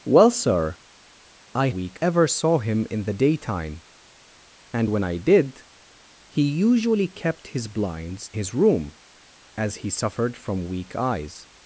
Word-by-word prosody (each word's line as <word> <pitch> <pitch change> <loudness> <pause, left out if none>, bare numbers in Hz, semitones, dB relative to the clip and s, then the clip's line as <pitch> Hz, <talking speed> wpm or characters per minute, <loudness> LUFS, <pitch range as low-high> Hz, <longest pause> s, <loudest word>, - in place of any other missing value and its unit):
"Well, 230 +3 +8
sir, 90 - 0 0.8
I 135 +2 +2
weak 90 -6 -6
ever 170 0 +4
saw 160 +1 +3
him 110 -1 -1
in 105 -2 -4
the 105 - -3
daytime, 100 - -1 0.9
and 115 -2 0
when 105 -1 0
I 85 -1 -3
did 135 - +4 0.6
he 150 - 0
usually 215 +7 +3
kept 165 -3 -5
his 125 -7 -6
blinds 95 -3 -6
his 105 -4 -5
room, 75 0 +3 0.6
as 110 -1 -3
he 105 - -7
suffered 115 +4 -2
from 95 -5 -5
weak 90 +1 -8
eyes. 120 -13 -4
110 Hz, 140 wpm, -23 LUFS, -, 0.9 s, Well